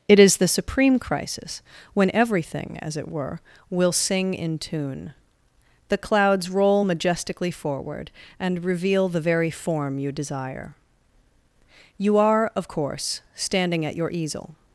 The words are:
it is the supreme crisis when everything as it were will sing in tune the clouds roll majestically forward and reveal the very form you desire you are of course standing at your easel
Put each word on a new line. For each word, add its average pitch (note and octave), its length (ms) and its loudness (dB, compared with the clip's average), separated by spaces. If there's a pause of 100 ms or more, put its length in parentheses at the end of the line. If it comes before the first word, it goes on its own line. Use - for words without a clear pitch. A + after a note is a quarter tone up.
it G#3 120 10
is G3 180 10
the F#3 100 2
supreme C4 520 2
crisis - 640 -8 (320)
when G3 200 4
everything G#3 680 -2
as D#3 160 -8
it D3 100 -8
were E3 320 -8 (300)
will F3+ 220 2
sing F#3+ 420 0
in E3 240 -4
tune D3+ 560 -8 (760)
the G3+ 80 2
clouds G3 520 2
roll G3+ 360 4
majestically F3+ 680 -2
forward D3 580 -8 (280)
and F3+ 260 -4
reveal F#3 440 2
the E3+ 120 -2
very E3 300 2
form D3 480 -4
you C#3 140 -4
desire C#3 640 -8 (1200)
you G#3 180 2
are A3 400 4
of F#3 140 -4
course - 540 -6 (120)
standing F3 500 -2
at D3+ 120 -6
your E3 140 -4
easel D#3+ 460 -8 (180)